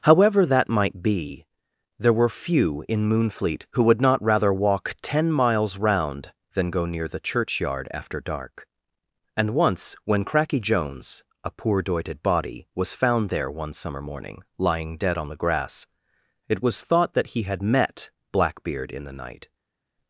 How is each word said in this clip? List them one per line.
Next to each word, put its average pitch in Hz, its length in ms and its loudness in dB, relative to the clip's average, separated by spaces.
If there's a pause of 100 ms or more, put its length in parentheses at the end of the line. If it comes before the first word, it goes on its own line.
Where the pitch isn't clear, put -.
However 196 460 6
that 131 200 4
might 101 360 0
be, 78 420 -2 (540)
there 113 140 4
were 117 160 4
few 92 580 0
in 107 200 0
Moonfleet 107 680 0
who 123 100 2
would 113 180 6
not 131 200 4
rather 107 300 2
walk 98 520 0
ten 160 280 0
miles 113 460 0
round 87 560 0 (200)
than 90 180 0
go 85 160 0
near 82 200 -4
the 78 120 -6
churchyard 69 720 -4
after 73 280 -8
dark; 71 460 -8 (720)
and 107 160 0
once 131 420 0 (100)
when 104 200 2
Cracky 151 340 0
Jones, 82 640 -2 (200)
a - 80 -4
poor 98 320 0
doited 82 400 -4
body, 78 500 0
was 92 220 -2
found 120 340 2
there 71 220 -2
one 76 220 -8
summer 71 280 -4
morning, 65 400 -10 (160)
lying 82 400 -2
dead 87 220 0
on 76 100 -6
the 76 120 -10
grass, 78 440 -2 (640)
it 107 140 -2
was 120 180 0
thought 170 320 0
that - 240 -2
he 113 60 -2
had 95 200 -4
met 113 480 -2 (220)
Blackbeard 76 600 -2
in 71 120 -10
the 71 80 -12
night. 64 380 -16 (600)